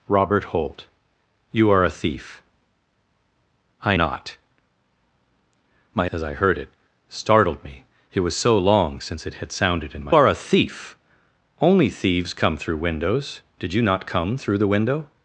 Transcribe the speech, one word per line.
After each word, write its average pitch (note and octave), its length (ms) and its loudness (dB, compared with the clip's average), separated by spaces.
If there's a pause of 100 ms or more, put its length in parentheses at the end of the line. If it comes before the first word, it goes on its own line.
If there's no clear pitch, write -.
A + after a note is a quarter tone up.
'Robert G2 380 2
Holt, D2+ 420 -6 (640)
you A2 180 2
are F#2+ 160 6
a E2+ 40 2
thief.' - 540 -8 (1400)
'I G#2 120 2
not.' D2 400 -2 (1600)
My F2+ 160 0
as E2 120 -6
I D2+ 100 -6
heard F#2 240 2
it, C#2+ 120 -12 (400)
startled F#2 540 2
me, C2+ 220 -18 (280)
it G2 80 0
was F2 140 -2
so A#2 220 2
long F2+ 440 2
since - 260 -10
it - 80 -12
had - 160 -12
sounded F2 420 -2
in D2 100 -12
my G#2 120 2
are D3 160 6
a F#2 60 4
thief! - 640 -2 (680)
Only E3 280 6
thieves F2+ 440 -2
come E2+ 240 0
through D#2+ 200 -6
windows, E2+ 640 -4 (160)
did F2+ 140 -8
you A2 100 0
not F#2+ 240 0
come F#2+ 300 -2
through G#2 220 -2
the G#2 100 2
window? A2+ 400 0 (160)